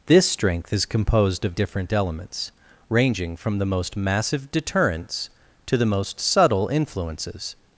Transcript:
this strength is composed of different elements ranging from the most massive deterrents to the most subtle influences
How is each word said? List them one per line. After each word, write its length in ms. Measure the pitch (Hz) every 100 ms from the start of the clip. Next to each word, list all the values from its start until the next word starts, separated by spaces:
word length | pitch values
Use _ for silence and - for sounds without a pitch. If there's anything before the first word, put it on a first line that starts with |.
| -
this 180 | 170
strength 480 | 185 - 98 85 -
is 120 | 104
composed 600 | - 113 104 113 98 92
of 100 | 101
different 420 | 90 98 101 90
elements 580 | 104 92 80 90 - - _ _ - _
ranging 480 | 113 131 92 85 82
from 220 | 113 101
the 80 | 98
most 300 | 92 87 104
massive 540 | 98 98 - 143 135
deterrents 800 | 160 - 190 139 82 - - - _ _ _ -
to 100 | 123
the 100 | 113
most 340 | 98 98 -
subtle 480 | - 202 170 98 101
influences 880 | 147 151 101 85 80 - 87 - - _